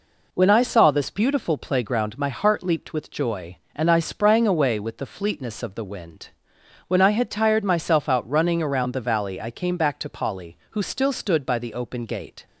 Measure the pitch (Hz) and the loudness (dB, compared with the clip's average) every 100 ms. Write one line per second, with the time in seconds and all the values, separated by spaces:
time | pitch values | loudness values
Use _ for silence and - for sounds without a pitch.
0 | _ _ _ - 185 214 254 233 170 139 | _ _ _ 2 4 4 4 6 6 4
1 | 135 - 233 277 - 147 - 135 113 120 | -2 0 0 0 -2 -4 0 -2 0 -2
2 | 107 113 143 120 208 208 180 165 - 156 | -2 -2 -4 2 2 2 0 -2 -2 -6
3 | - - 127 98 87 - _ - 165 165 | -6 -4 -2 -2 -8 -14 _ -2 2 2
4 | - - 208 226 226 170 135 110 107 - | 0 0 2 4 2 2 2 0 -4 -6
5 | 139 - 208 - 127 - 110 98 98 98 | -12 -4 -4 -4 -8 -6 -8 -6 -8 -10
6 | 82 82 - _ _ _ _ - _ 185 | -12 -16 -20 _ _ _ _ -20 _ 4
7 | 190 214 240 208 220 220 202 170 - 160 | 4 2 -2 0 0 2 0 -2 2 0
8 | - 127 - 147 170 170 151 135 123 127 | 2 -2 0 0 2 0 0 0 0 -2
9 | 117 110 101 90 113 - 180 180 151 - | 0 0 0 -4 -8 -4 -4 0 0 -2
10 | - - 120 95 87 - _ 214 196 - | -12 -4 -4 -4 -10 -16 _ -6 -6 -2
11 | 269 - - 160 131 120 117 123 123 120 | -2 -2 -2 -2 0 -4 -4 -6 -6 -6
12 | 117 107 82 - - _ | -6 -6 -8 -16 -20 _